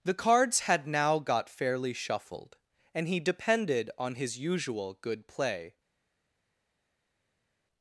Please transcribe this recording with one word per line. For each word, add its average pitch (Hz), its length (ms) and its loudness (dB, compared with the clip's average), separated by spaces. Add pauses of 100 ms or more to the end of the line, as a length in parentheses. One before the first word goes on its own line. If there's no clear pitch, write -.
The 185 120 -2
cards 240 460 4
had 165 260 2
now 151 320 2
got 123 280 0
fairly 127 460 -2
shuffled, - 640 -6 (340)
and 165 160 -2
he 180 120 0
depended 170 800 0
on 127 160 -4
his 120 240 -4
usual 127 560 -4
good 110 320 -6
play. 95 480 -4 (2000)